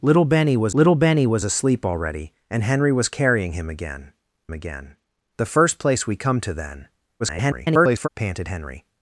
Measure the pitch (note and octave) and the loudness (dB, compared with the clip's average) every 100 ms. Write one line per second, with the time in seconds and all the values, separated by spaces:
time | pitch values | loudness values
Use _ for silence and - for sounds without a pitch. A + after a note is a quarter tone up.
0 | C3 E3 D3+ D#3 D3+ B2 A2 C3 E3 D#3+ | 4 4 4 2 2 2 2 4 4 6
1 | D#3+ D#3 B2+ A2 G2 - C3+ B2+ F#2+ E2+ | 4 4 2 2 0 0 0 2 0 -2
2 | D#2+ D2+ D#2 _ _ A2+ G#2 C3+ C#3+ B2+ | -4 -6 -10 _ _ -4 0 2 2 2
3 | A2 - C3+ A#2 F2+ E2 D#2+ D#2 E2 C#2 | -2 0 2 2 0 -4 -8 -8 -10 -10
4 | C#2+ _ _ _ - D#2+ E2 C#2+ C2+ - | -16 _ _ _ -14 -12 -10 -12 -16 -20
5 | _ _ _ - A#2 D3+ E3 - D3 C3 | _ _ _ -6 0 2 2 2 0 0
6 | - G2+ C3+ B2 G#2 D#2 D2 C#2+ C2+ _ | -2 -4 -2 -2 -4 -8 -10 -14 -20 _
7 | _ _ A#2 D#2+ C#3 - - D#3+ E3+ A#2+ | _ _ -6 -2 -2 -2 0 4 4 2
8 | - - G#2 F2+ E2+ F2+ D2 C2 _ _ | -4 -4 -6 -4 -8 -8 -10 -16 _ _